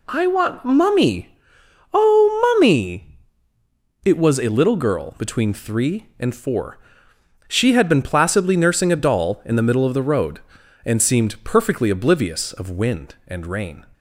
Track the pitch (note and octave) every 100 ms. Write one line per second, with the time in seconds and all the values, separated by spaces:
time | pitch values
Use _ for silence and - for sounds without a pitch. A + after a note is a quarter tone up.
0 | - C#4 F#4 F#4 F4 - B3 C4+ F#4 G4+
1 | E3+ F2+ - _ _ _ _ _ _ G4
2 | G#4+ G#4+ G#4 G#4+ A#4+ A#4 C#4 C#3 F#2 F2
3 | - - _ _ _ _ _ _ _ _
4 | G3 E3 D#3+ C3+ A#2 A2 F3+ G#3+ A#2+ F2
5 | C#2+ - A2 - G#2+ G2 - A2 C3+ G#3
6 | - _ B2 - - A2+ C#2 - _ _
7 | _ _ _ _ _ - B3 B3 F3+ C#3+
8 | C3 D3+ E3 G3+ F3+ F#3 E3+ E3+ F3+ E3
9 | C#3 G#2 E2+ - - A#2 A2+ B2+ C3 C3
10 | C3+ C#3+ D#2 D2 - - _ _ - A2+
11 | - B2 A2 - - A3 - - A2 F#2
12 | B2 F3 F#2 D#2 - - F#2 F2+ A#2 F2+
13 | C#2 - _ F2+ E2+ G2 F#2 C#2+ - _